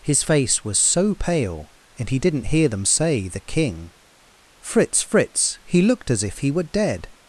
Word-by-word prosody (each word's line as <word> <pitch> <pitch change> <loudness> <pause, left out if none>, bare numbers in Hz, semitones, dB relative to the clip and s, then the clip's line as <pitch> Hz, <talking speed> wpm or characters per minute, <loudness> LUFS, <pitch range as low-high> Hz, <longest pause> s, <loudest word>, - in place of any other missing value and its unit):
His 145 -3 +2
face 145 -7 +2
was 105 -3 0
so 195 +4 +4
pale, 105 - -5 0.2
and 120 - -8
he 130 - -1
didn't 145 -9 -1
hear 155 0 +2
them 100 -3 -7
say 145 -4 +2
'the 95 +2 -10
king.' 95 - -4 0.7
Fritz, - - +1
Fritz, - - +1
he 175 0 +2
looked 240 -3 0
as 115 -5 0
if 100 -3 -8
he 140 - -1
were 180 +5 -2
dead! 205 +6 -3
140 Hz, 180 wpm, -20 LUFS, 100-165 Hz, 0.7 s, so